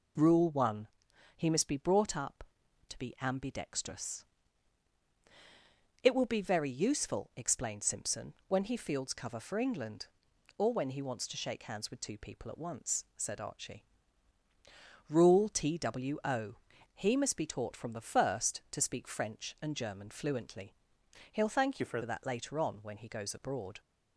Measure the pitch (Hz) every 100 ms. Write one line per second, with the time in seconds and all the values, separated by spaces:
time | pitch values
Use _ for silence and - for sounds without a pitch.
0 | _ - 156 170 170 143 120 107 107 _
1 | _ _ - _ 165 160 - 139 - 196
2 | 214 156 139 _ - _ _ _ _ -
3 | 123 - 131 131 139 113 - - - -
4 | - - - _ _ _ _ _ _ _
5 | _ _ _ - - - - _ _ _
6 | 254 254 247 220 190 180 143 127 214 294
7 | - 107 - - - - 117 104 - 104
8 | - - 131 - _ 190 196 247 - 143
9 | 131 - 120 117 - 208 262 196 110 104
10 | - _ _ _ - - 214 233 135 139
11 | 135 117 - - 135 113 - 107 - 127
12 | - 104 - 98 117 - 170 135 - -
13 | - - - 104 104 - - 101 _ _
14 | _ _ _ _ _ _ - - - -
15 | - 156 175 185 214 - 147 165 131 123
16 | 131 147 - 123 107 107 _ - - -
17 | 196 262 277 - 156 - 117 - 123 113
18 | - 262 113 98 - - _ - - 131
19 | - - 110 120 - - 151 147 113 98
20 | 104 - 143 127 - - 95 _ _ _
21 | _ - - - 214 - 269 - - 120
22 | 113 113 135 120 - 147 143 104 107 104
23 | 113 113 104 - 131 135 95 - _ _
24 | _